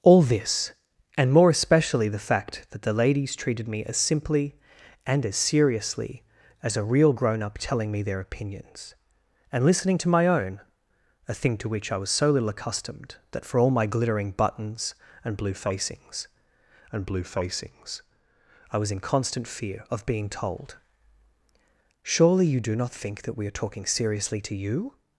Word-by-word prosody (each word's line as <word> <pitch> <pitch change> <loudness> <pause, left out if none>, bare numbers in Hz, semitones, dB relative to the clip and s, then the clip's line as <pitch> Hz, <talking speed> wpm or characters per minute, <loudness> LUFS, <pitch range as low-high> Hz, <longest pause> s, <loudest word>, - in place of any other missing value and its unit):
All 180 0 +11
this, 120 -7 +1 0.4
and 135 -3 +3
more 170 +4 +10
especially 155 -8 +4
the 105 - -5
fact 105 0 -2
that - - -13
the 110 - -1
ladies 135 +4 +2
treated 120 -5 -4
me 110 -1 -5
as - - -5
simply 150 -2 +1 0.5
and 135 +2 +1
as 100 - -6
seriously 125 -4 +1 0.4
as 115 -3 -1
a 105 - -1
real 140 +7 +5
grown 110 -2 0
up 105 -3 -8
telling 110 0 -2
me 105 0 -3
their 100 -2 -4
opinions, 100 +1 -12 0.6
and 120 - 0
listening 180 +2 +4
to 175 - 0
my 170 0 +5
own 100 - +1 0.7
(a - - -5
thing 115 - 0
to 110 - -6
which 110 -2 -5
I - - -1
was 100 0 -6
so 145 +8 +4
little 130 -7 +2
accustomed 105 - -7
that, - - -9
for - - 0
all 125 +2 +6
my 115 -4 +2
glittering 105 -2 -1
buttons 110 +2 -3 0.3
and 110 -3 -5
blue 100 -2 -4
facings 95 -1 -5 0.6
and 105 -4 -6
blue 95 -2 -4
facings, 90 -1 -6 0.7
I - - +1
was 105 0 -2
in 95 - -5
constant 125 0 -1
fear 105 -6 -9
of 115 -4 -6
being 105 -5 -3
told: - - -8 1.3
"Surely 180 +2 +5
you 135 -5 +1
do 110 -1 -3
not 125 +1 -2
think 100 0 -9
that 115 - -8
we 105 -1 -4
are 100 - -9
talking 100 -3 -7
SERIOUSLY 105 -2 -1
to 105 0 -7
you? 120 - -5
110 Hz, 170 wpm, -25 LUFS, 105-140 Hz, 1.3 s, All